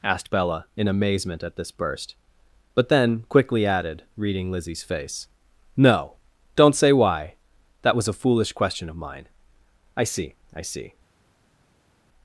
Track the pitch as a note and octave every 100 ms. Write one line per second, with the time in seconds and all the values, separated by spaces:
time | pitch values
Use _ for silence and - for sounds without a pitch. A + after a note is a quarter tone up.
0 | G2+ F2+ - G2+ F2 E2 - - G#2 G2
1 | G2+ G2 F2+ E2 F2 - - - E2 C2
2 | - - _ _ _ _ _ - B2+ C#3+
3 | A#2+ A2+ - C#3+ B2+ A#2 G#2 F#2 E2 D#2+
4 | _ - G#2 F#2+ F#2 F#2 E2+ E2 - E2+
5 | C#2+ - - _ _ _ _ - C3+ G#2+
6 | - - _ _ _ - D3 C3+ D3 C#3
7 | G#2 D#2+ D#2+ _ _ _ _ _ B2 A#2
8 | A2 G2+ C3 A#2 G#2+ - G2 - E2+ E2
9 | D2+ C#2 - _ _ _ _ _ _ -
10 | A2 - D2 _ _ - - - A#1 _
11 | _ _ _ _ _ _ _ _ _ _
12 | _ _